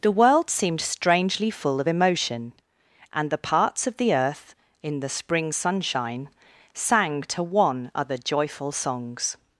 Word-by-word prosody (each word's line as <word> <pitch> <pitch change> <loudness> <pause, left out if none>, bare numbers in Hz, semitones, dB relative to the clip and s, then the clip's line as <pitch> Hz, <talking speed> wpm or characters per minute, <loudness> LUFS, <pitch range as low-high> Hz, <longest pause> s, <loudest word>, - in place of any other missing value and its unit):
The 210 - +4
world 255 +10 +6
seemed 175 -7 0
strangely 185 +5 +2
full 140 -9 -2
of 140 - -2
emotion, 165 -9 +1 0.6
and 150 -1 -2
the 155 - 0
parts 155 +1 +1
of 255 -3 -4
the 235 -5 +2
earth, 135 +3 -2 0.3
in 150 -2 -5
the 135 - -5
spring 160 +2 -2
sunshine, 140 -8 -2 0.5
sang 145 -2 +2
to 175 - -3
one 170 -10 +1
other 140 -3 -3
joyful 145 +2 -3
songs. 120 -3 -3
155 Hz, 145 wpm, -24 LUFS, 135-185 Hz, 0.6 s, world